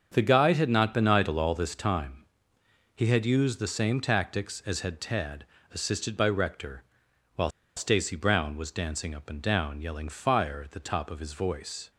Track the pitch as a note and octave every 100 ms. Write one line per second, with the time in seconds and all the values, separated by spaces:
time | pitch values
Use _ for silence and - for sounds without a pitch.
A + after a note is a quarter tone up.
0 | _ - A2 C3 D3+ D#3+ D3 A2+ A2 A#2+
1 | G#2+ G#2 G2 D#2 D#2+ E2 F2 - G#2+ F2+
2 | C#2 C#2 _ _ _ _ _ _ _ -
3 | A#2 A#2+ A2+ C3 C#3 A2+ G#2 - G#2+ C3
4 | C3 G#2+ - G2+ G2+ - - F2+ F#2 D#2+
5 | - A2 D2+ D2 - _ _ - - G#2
6 | - G2+ G#2+ G2 F2 - C#2+ C2 _ _
7 | _ _ _ - D#2+ - _ - - G#2
8 | - E2+ G2+ G2+ D2+ D2+ D#2+ - E2 D#2+
9 | E2 D2 - D2+ G#2 G#2 D2+ D2 D#2+ D2+
10 | D#2 - - B2 D#2 C#2+ C#2+ - - E2
11 | D#2 D#2 D#2 D2+ F#2+ D2 - - -